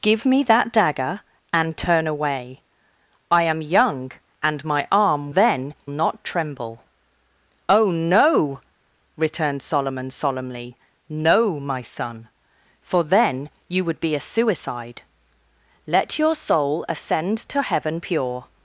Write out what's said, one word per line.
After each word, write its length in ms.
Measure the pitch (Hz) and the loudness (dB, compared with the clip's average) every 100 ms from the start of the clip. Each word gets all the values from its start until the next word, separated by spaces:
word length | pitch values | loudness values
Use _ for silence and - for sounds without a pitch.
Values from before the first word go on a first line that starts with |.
Give 240 | 214 220 | 2 2
me 160 | 262 262 | 4 2
that 300 | 247 226 233 | 4 2 4
dagger 480 | 226 170 147 131 196 _ _ _ | 2 2 0 -4 -4 _ _ _
and 240 | 165 160 160 | -2 -2 -4
turn 300 | 180 165 160 | 0 2 0
away; 540 | 151 147 139 123 127 _ _ _ _ _ _ _ | -2 -4 -4 -8 -18 _ _ _ _ _ _ _
I 140 | 170 | 2
am 180 | 165 160 | 2 0
young 500 | 151 180 247 139 131 - _ _ | 2 2 2 -2 -10 -14 _ _
and 240 | 156 151 | -2 -2
my 220 | 156 147 - | -2 -2 2
arm 400 | 202 202 147 143 | 2 4 2 0
then 460 | 151 226 139 135 - - | 2 4 2 -6 -10 -10
not 360 | 143 175 - | -2 -2 -2
tremble." 580 | - 180 156 135 117 113 _ _ _ _ _ _ _ _ - | -6 -4 -4 -6 -10 -10 _ _ _ _ _ _ _ _ 2
"Oh 200 | 208 214 | 4 4
no!" 720 | 170 165 190 294 285 147 135 _ _ _ _ _ - | 2 2 4 4 4 0 -4 _ _ _ _ _ -4
returned 460 | 156 - 151 143 | -4 0 -2 -2
Solomon 480 | - 151 135 131 131 | -2 0 0 -4 -6
solemnly, 640 | - 147 131 127 123 120 - _ _ _ | -2 -2 -2 -8 -10 -12 -16 _ _ _
"no, 520 | 156 160 196 233 151 | 0 4 4 2 -2
my 240 | 143 131 | -6 -6
son, 460 | 120 - 120 113 113 _ _ _ _ _ | -8 -8 -8 -8 -18 _ _ _ _ _
for 220 | _ 180 | _ 0
then 460 | 151 190 214 127 147 _ _ | 4 4 2 -2 -8 _ _
you 160 | 180 | -2
would 160 | 170 160 | -2 -2
be 160 | 165 147 | -2 -2
a 400 | - - 233 180 | -2 0 0 0
suicide! 460 | - 123 117 - _ _ _ _ _ _ _ _ - | -4 -8 -10 -16 _ _ _ _ _ _ _ _ 0
Let 320 | 175 - - | 0 0 0
your 160 | 311 | 0
soul 500 | 320 - 165 143 160 - | 0 0 0 2 -2 -4
ascend 500 | - - 170 175 220 - | -6 -2 -2 0 -2 -2
to 120 | 285 | -4
heaven 380 | - 165 156 165 | -2 -2 -2 -6
pure! 460 | - 160 127 123 - _ | -2 -2 -2 -6 -12 _